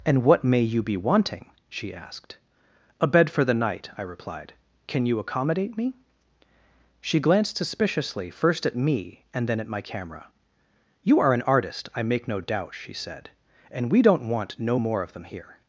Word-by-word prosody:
"And 135 -5 +4
what 140 - +7
may 125 -1 +4
you 115 0 +1
be 105 -2 -3
wanting?" 200 - +1 0.2
she - - -8
asked. - - -14 0.6
"A - - +4
bed 170 -2 +6
for 145 -3 +2
the 125 - +3
night," 115 -5 -2
I - - -4
replied; 90 -3 -11 0.3
"can 125 - -1
you 120 -2 +1
accommodate 165 - -2
me?" 250 +3 -2 1.0
She 160 - +1
glanced 205 +8 +3
suspiciously 155 - -2
first 165 - +1
at - - -1
me 125 - -2
and 125 -2 -3
then 115 -2 -1
at 110 - -7
my 105 -2 -5
camera. 85 -6 -11 0.7
"You - - +6
are 130 - +5
an 120 0 0
artist, 130 -1 +1
I 115 - -3
make 120 +1 -1
no 100 -5 -3
doubt," 85 - -5
she - - -12
said, - - -10 0.4
"and 120 -1 -4
we 245 - +7
don't 185 - +5
want 110 -4 -4
no 120 +2 0
more 110 -2 -1
of - - -8
them - - -15
here." - - -15
125 Hz, 185 wpm, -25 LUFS, 110-160 Hz, 1.0 s, what